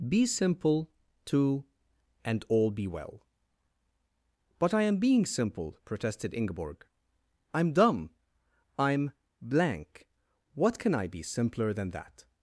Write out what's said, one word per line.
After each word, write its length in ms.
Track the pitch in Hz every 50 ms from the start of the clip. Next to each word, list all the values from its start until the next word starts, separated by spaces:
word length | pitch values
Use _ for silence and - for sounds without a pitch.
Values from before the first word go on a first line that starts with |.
| 120
Be 180 | 120 165 220 254
simple, 640 | 240 - - 190 185 175 - - 156 151 156 160 _ _ _ _ _ _ _ _
too, 400 | - - 143 139 139 139 139 139 _ _ _ _ _ _ _ _ _ _ _ _
and 180 | 117 110 104 - -
all 220 | 113 113 110 110
be 160 | 104 107 101
well." 380 | 92 82 80 71 - - 107 _ _ _ _ _ _ _ _ _ _ _ _ _ _ _ _ _ _ _ _ _ _ _ _ _ _ _
"But 160 | _ 170 180 220
I 100 | 214 214
am 140 | 214 208
being 280 | 185 220 262 269 240 185
simple," 520 | - - - 120 104 - - 82 76 - _ _
protested 480 | - 110 101 - 110 - - - 104 -
Ingeborg. 520 | 117 113 95 87 80 82 73 - _ - _ _ _ _ _ _ _ _ _ _ _ _ _ -
"I'm 200 | 156 170 165 143
dumb; 380 | 175 196 240 156 95 80 80 _ _ _ _ _ _ _ _ _ _ _ _ _
I'm 340 | - 139 139 139 143 143 139 - _ _ _ _ _
blank; 680 | - 117 131 156 180 160 104 76 76 _ _ - - _ _ _ _ _ _ _ _ _ _
what 260 | 139 170 226 233 -
can 160 | - 226 165
I 120 | 113 95
be 160 | 87 90 82 80
simpler 500 | - - 127 120 117 - - 113 110 104
than 160 | 104 98 92
that?" 340 | 87 80 78 - _ - - _ _ _